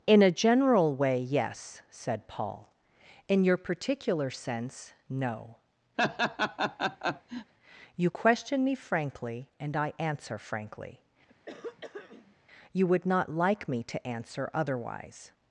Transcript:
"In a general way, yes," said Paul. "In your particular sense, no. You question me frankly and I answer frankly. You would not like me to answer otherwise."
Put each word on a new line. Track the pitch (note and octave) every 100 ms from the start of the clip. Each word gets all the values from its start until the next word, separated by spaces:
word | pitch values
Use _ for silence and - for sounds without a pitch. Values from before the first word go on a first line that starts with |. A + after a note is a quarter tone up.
| -
"In | G#3+
a | F#3+
general | E3+ A3 B3 C4+ A3+ D#3+
way, | C3 C#3 B2+
yes," | B2+ C3+ A2 - - - _
said | - - A2 -
Paul. | - G#2 G#2 - _ _ _ - - -
"In | G3
your | F#3 F3+
particular | - F3 - C4+ - E3 C3+
sense, | - - A#2 B2 - - _ _
no. | C3+ C3 A2+ A2 A2+ _ _ _ - A#3+ - A3+ - G#3+ - G3+ - - - - - _ B3 - _ _ - -
You | - E3+
question | - A3+ A#3 - C#4
me | C4
frankly | C4+ - E3+ C#3+ - A#2+ A#2 C3 _
and | D3
I | D3 D3 -
answer | D#3+ D3 - G#2+
frankly. | - A2 G#2+ - F#2+ - _ _ _ _ - - A#4 - - G#4 - A3+ - _ _ - -
You | F3+ F#3
would | F#3 F#3
not | F#3 -
like | D#3+ F3+ G#3 -
me | B2
to | - - -
answer | A#2 A2+ - C3+
otherwise." | D#3 D3 B2+ A2+ G#2 - - - _ _